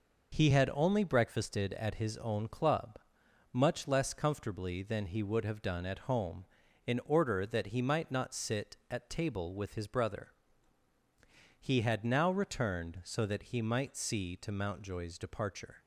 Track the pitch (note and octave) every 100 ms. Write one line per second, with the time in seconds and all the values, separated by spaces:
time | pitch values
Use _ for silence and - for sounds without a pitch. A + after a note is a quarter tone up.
0 | _ _ _ - D#3 C#3 C3 C#3+ E3+ G#3
1 | F#3+ B2 A2+ - - G#2 G2 F#2+ G#2+ -
2 | A2 - A#2 G#2 A2 - D#3+ A#2+ - -
3 | _ _ _ _ _ B2 D3 - - C3+
4 | C3 - D3+ D3 - F#2 F#2 F2 G2 G#2+
5 | G2 G#2+ G2+ A2+ G#2+ G#2+ G2+ F2 F#2 F#2+
6 | - B2 F2+ F2+ F#2 _ _ _ - B2
7 | - D#3 C#3+ F#2+ G2+ A#2 F#2+ A#2+ B2 D#3
8 | - C3+ - - - G#2+ - - _ A#2+
9 | _ - D#3+ G#2 E2+ F#2+ G2+ - G#2 B2+
10 | A2 - - _ _ _ _ _ _ _
11 | _ _ _ - - _ - B2+ A2+ A2
12 | A#2 C3 F3 F#3+ G3 - A2+ F2 E2+ F2+
13 | - - G#2 G2+ - B2 A2 A#2+ C#3 -
14 | - A2 F2+ F2+ - G2+ G2+ F#2+ F#2 F2+
15 | F2 E2+ F#2+ - G#2 - - -